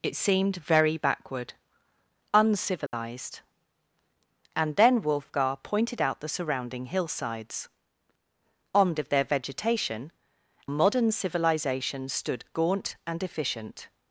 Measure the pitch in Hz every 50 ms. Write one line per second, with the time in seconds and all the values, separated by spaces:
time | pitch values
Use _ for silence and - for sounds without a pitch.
0 | - 156 - - - 202 190 190 190 196 190 180 - - 165 156 156 156 160 160
1 | - 139 - - - - 135 123 123 - - _ _ _ _ _ _ _ _ _
2 | _ _ _ _ _ _ - 214 214 220 214 190 - - 190 - - - - 117
3 | 117 117 120 123 - - - - _ _ _ _ _ _ _ _ _ _ _ _
4 | _ _ _ _ _ _ _ _ _ _ _ 165 160 156 147 196 214 247 254 233
5 | 160 151 147 143 - _ - 147 135 131 135 - - - - 208 233 - 233 -
6 | 156 135 - _ - 127 - - 175 151 143 127 123 120 127 123 127 120 165 190
7 | 175 156 - - 139 117 113 113 110 _ - - - - _ _ _ _ _ _
8 | _ _ _ _ _ _ _ _ _ _ _ _ _ _ - 202 196 185 160 156
9 | 143 _ 143 139 139 - 147 135 - - 131 - - 226 240 220 - - 117 107
10 | 131 165 _ _ _ _ _ _ _ _ _ _ _ - 143 147 160 202 214 254
11 | 233 226 208 - - 175 - 170 165 165 160 156 - 143 131 131 - - - 135
12 | 131 135 - - - - 131 120 - _ _ 160 165 170 190 202 - - - _
13 | _ 170 165 165 190 175 - - 135 - - 113 110 - - - - - _ _
14 | _ _